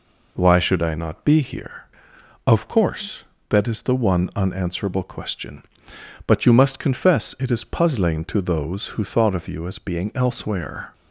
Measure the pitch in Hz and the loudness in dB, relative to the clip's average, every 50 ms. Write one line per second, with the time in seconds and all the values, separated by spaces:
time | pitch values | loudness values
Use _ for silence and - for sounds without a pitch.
0 | _ _ _ _ _ _ _ - 90 90 87 90 85 - 95 85 85 82 80 80 | _ _ _ _ _ _ _ 2 4 6 6 4 4 2 0 0 0 -2 -2 -4
1 | 82 82 78 _ _ 143 151 156 131 - - 107 - - - - - _ _ - | -6 -8 -8 _ _ 2 2 2 2 -2 -8 -10 -10 -12 -16 -18 -20 _ _ -20
2 | _ _ - - - _ _ _ _ - 117 107 - - - 226 208 117 - - | _ _ -20 -20 -20 _ _ _ _ 2 2 2 2 0 2 2 2 2 -2 -6
3 | - - - - - _ _ _ _ _ - 104 104 117 113 - - - 127 131 | -10 -10 -10 -14 -18 _ _ _ _ _ 0 2 2 0 -4 -4 -2 -2 0 2
4 | 120 98 92 87 90 90 _ 101 95 95 - 92 92 87 - - - 98 87 98 | 2 2 4 2 2 0 _ -2 -2 -2 0 -2 -4 -4 -4 -4 -4 -2 -2 -4
5 | 90 - - - 85 - - - - - 73 73 - _ _ _ _ - - - | -4 -4 -10 -10 -8 -8 -8 -8 -10 -12 -12 -16 -20 _ _ _ _ -20 -20 -20
6 | - - - - - - 110 - - 123 117 120 135 135 - - - 139 127 - | -20 -20 -20 -12 2 2 2 4 6 6 8 8 6 4 2 -2 -2 -2 -2 2
7 | - 185 165 117 - - - - 131 120 123 110 - _ - - 170 170 147 110 | 2 2 2 2 0 -4 -4 -4 -2 -2 -2 -4 -4 _ -2 0 0 0 2 2
8 | 92 85 80 78 80 - - 104 90 90 85 80 71 78 92 101 - - - - | 0 0 0 -2 -4 -2 -2 -2 0 0 -2 -2 -2 -4 -6 -6 -8 -6 -4 -4
9 | 101 - - 120 113 107 92 87 - - 80 80 82 90 95 - _ 98 87 85 | -4 0 0 2 2 2 0 -2 -6 -6 -8 -6 -6 -8 -8 -8 _ -4 -4 -2
10 | 92 107 _ 127 127 123 - - - 110 104 90 80 - - - - - _ _ | -4 -4 _ 0 -2 0 -2 -4 -6 -4 -4 -4 -4 -6 -8 -12 -14 -14 _ _
11 | _ _ | _ _